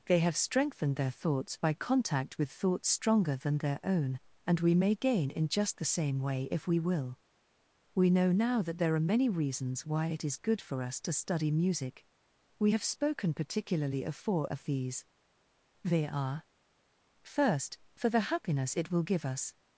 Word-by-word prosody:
They 180 Hz, -1 st, +6 dB
have 170 Hz, -2 st, +2 dB
strengthened 250 Hz, -, +1 dB
their 135 Hz, -1 st, -1 dB
thoughts 135 Hz, -1 st, -2 dB
by 160 Hz, -1 st, +1 dB
contact 165 Hz, -, 0 dB
with 150 Hz, -3 st, -1 dB
thoughts 185 Hz, +4 st, 0 dB
stronger 215 Hz, -, +4 dB
than 145 Hz, +3 st, -1 dB
their 145 Hz, -1 st, -2 dB
own, 145 Hz, -9 st, 0 dB, 0.3 s
and 175 Hz, -1 st, +3 dB
we 170 Hz, 0 st, +4 dB
may 190 Hz, +4 st, +4 dB
gain 215 Hz, -, +1 dB
in 160 Hz, +1 st, 0 dB
just 205 Hz, +7 st, 0 dB
the 160 Hz, -, -5 dB
same 145 Hz, -3 st, +1 dB
way 135 Hz, -1 st, -2 dB
if 165 Hz, -, -3 dB
we 170 Hz, -1 st, +3 dB
will. 155 Hz, -8 st, -2 dB, 0.7 s
We 185 Hz, -1 st, +5 dB
know 185 Hz, 0 st, +5 dB
now 230 Hz, +5 st, +3 dB
that 170 Hz, -3 st, -5 dB
there 165 Hz, -2 st, +2 dB
are 160 Hz, 0 st, +1 dB
many 235 Hz, +8 st, +3 dB
reasons 135 Hz, -, -2 dB
why 155 Hz, +1 st, -1 dB
it 160 Hz, -1 st, -4 dB
is 145 Hz, -3 st, -2 dB
good 225 Hz, -2 st, 0 dB
for 135 Hz, -2 st, -5 dB
us 125 Hz, +1 st, -4 dB
to 170 Hz, -, -3 dB
study 155 Hz, -1 st, 0 dB
music. 155 Hz, -5 st, -1 dB, 0.5 s
We 210 Hz, 0 st, +4 dB
have 215 Hz, 0 st, +2 dB
spoken 290 Hz, -, 0 dB
particularly 155 Hz, -6 st, -2 dB
of 155 Hz, -, -5 dB
four 165 Hz, -4 st, -1 dB
of 140 Hz, +2 st, -7 dB
these. 130 Hz, -4 st, -3 dB, 0.8 s
They 170 Hz, -4 st, +1 dB
are: 140 Hz, +1 st, -4 dB, 0.8 s
First, 210 Hz, -, 0 dB, 0.2 s
for 235 Hz, -, +1 dB
the 230 Hz, -2 st, +2 dB
happiness 160 Hz, -, -1 dB
it 170 Hz, +1 st, -2 dB
will 170 Hz, -1 st, +2 dB
give 170 Hz, -2 st, -1 dB
us. 130 Hz, 0 st, -3 dB
160 Hz, 180 wpm, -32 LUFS, 140-190 Hz, 0.8 s, They